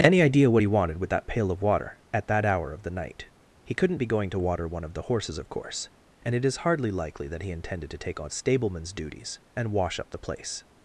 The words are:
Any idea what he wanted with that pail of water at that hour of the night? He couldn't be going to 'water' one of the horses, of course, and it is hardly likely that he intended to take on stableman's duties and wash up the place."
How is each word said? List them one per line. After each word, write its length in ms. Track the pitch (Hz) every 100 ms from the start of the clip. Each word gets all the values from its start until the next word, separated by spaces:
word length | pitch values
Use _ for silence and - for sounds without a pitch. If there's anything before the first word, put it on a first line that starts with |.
Any 200 | 151 185
idea 260 | 151 143 135
what 140 | 113
he 40 | 104
wanted 300 | 104 87 80
with 140 | 92
that 180 | 90 -
pail 240 | 120 98
of 100 | 90
water 360 | 104 87 - - _
at 120 | 113 -
that 180 | 107 104
hour 260 | 92 71
of 120 | 76
the 60 | 98
night? 380 | 90 80 - - _ _ _
He 100 | -
couldn't 240 | 120 185 160
be 100 | 117
going 240 | 110 98
to 60 | 95
'water' 300 | 90 87 85
one 160 | 85
of 80 | 80
the 120 | 80
horses, 340 | - 117 - 78
of 100 | 65
course, 400 | - - - - _ _ _
and 140 | 117 123
it 80 |
is 140 | 135 -
hardly 340 | 170 165 117
likely 380 | 92 80 - 71
that 120 | 82
he 80 | 95
intended 400 | 82 - 90 78
to 60 | -
take 220 | - 82
on 100 | 76
stableman's 600 | - - 131 110 87 82
duties 480 | 95 76 - - - _ -
and 160 | 113
wash 260 | 101 90 -
up 120 | -
the 80 | -
place." 480 | - 76 - - - _